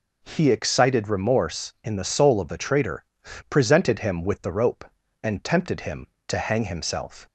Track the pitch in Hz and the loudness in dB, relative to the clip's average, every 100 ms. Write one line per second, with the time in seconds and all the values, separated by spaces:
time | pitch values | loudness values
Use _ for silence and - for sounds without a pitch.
0 | _ _ - - 143 110 - - 127 127 | _ _ -10 2 2 4 0 2 4 2
1 | 104 101 98 127 82 - - _ - 101 | 0 -2 2 2 0 -6 -12 _ -8 -6
2 | 92 - 147 107 85 82 - 143 113 67 | -4 4 4 4 -2 -8 -2 0 -2 -6
3 | _ _ - - - 151 113 156 190 110 | _ _ -18 -18 0 0 6 4 4 0
4 | 104 87 87 92 98 87 123 - - _ | -2 -2 -4 -4 -4 0 0 -2 -20 _
5 | _ _ 110 98 - 175 180 87 - 71 | _ _ -6 -4 0 0 0 -6 -6 -10
6 | - _ - 101 - 113 104 87 - 82 | -12 _ -6 -4 -2 -2 -2 -6 -6 -6
7 | 62 - - | -8 -16 -20